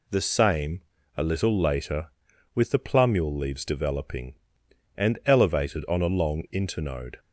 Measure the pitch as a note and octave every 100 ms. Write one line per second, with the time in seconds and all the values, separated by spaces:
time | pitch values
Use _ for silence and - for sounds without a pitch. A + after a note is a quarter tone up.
0 | _ G2 - - A2 D#2+ D2 F2 _ _
1 | _ - D#2 E2 A2+ G#2 D#2 C#2+ - D2+
2 | D#2 _ _ _ _ - A#2 C3+ - C3+
3 | B2+ G2+ D2+ D2 C#2 C#2 - C#2+ D2 C#2
4 | - B1+ B1 - _ _ _ _ _ -
5 | G#2 A#2 - C3+ F#2+ D#2 D2 D#2 C#2+ F2
6 | F2 F#2 D#2+ D#2 - F#2+ F#2+ - D2 B1+
7 | B1 - _